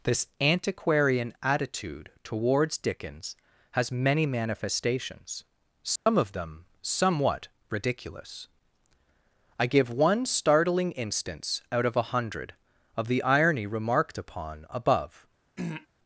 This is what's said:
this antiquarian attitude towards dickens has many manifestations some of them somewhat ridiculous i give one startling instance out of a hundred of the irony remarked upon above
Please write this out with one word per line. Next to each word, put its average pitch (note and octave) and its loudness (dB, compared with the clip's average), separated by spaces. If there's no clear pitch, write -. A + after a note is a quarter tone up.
this - 0
antiquarian C#3+ 2
attitude B2+ -4
towards C3 0
dickens - -6
has B2 0
many C#3 2
manifestations A#2+ -4
some - 0
of A2+ 0
them E2+ -8
somewhat D3 0
ridiculous - -6
i B2 4
give B2+ 6
one E3+ 2
startling F3 2
instance - -6
out A#2+ 2
of A#2+ 2
a A#2 -2
hundred A2 -4
of A2+ -4
the B2 2
irony C#3 4
remarked A2+ 0
upon D#2 -10
above A#2+ 0